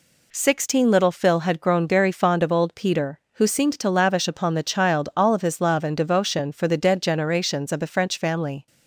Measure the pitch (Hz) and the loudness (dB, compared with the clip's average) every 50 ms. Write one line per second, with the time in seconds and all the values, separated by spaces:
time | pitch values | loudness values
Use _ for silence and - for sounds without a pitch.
0 | _ _ _ _ _ _ - - - 277 277 - - - - 262 254 233 208 185 | _ _ _ _ _ _ -10 -2 0 0 0 0 -4 -2 0 2 4 4 4 4
1 | 185 180 170 - - 185 170 165 160 185 175 160 - 180 175 175 170 160 185 190 | 4 2 0 2 2 2 2 2 0 -2 -4 -2 0 0 0 0 0 0 2 2
2 | 196 190 180 - - 180 175 170 170 156 170 170 170 170 _ - - 190 175 165 | 2 0 0 0 0 0 2 2 0 0 2 0 0 -2 _ -4 -2 0 0 0
3 | 143 139 147 _ _ _ _ - 214 214 - - 277 294 285 - - 202 185 185 | -2 -4 -8 _ _ _ _ 0 0 0 2 0 0 0 -2 -2 -2 0 2 2
4 | 185 190 190 175 - - 156 - 190 170 165 160 156 - - 202 190 180 165 151 | 2 2 2 0 -2 -4 -4 -4 -2 -2 -2 -2 -2 -4 -2 0 2 2 2 0
5 | 147 - _ - 196 220 233 190 - 170 160 - 175 170 165 156 165 151 151 147 | -2 -2 _ 2 2 2 2 2 0 -4 -2 0 0 0 0 0 0 -2 -2 -2
6 | 160 165 175 185 202 - - 160 143 147 156 - - 165 165 156 - 185 190 185 | 0 0 0 0 0 -2 -4 -4 -4 -4 -4 -4 0 0 0 2 2 2 2 2
7 | - 175 160 160 151 156 170 175 185 - - 143 143 - 170 147 160 156 - 190 | 0 -2 -2 0 0 -2 -2 -2 -2 -2 -4 -4 -4 -4 -4 -6 -6 -4 -2 -2
8 | 185 185 - - - 165 165 165 165 143 135 139 - _ _ _ _ | -2 -2 -4 -4 -4 -4 -2 -2 -4 -6 -6 -10 -14 _ _ _ _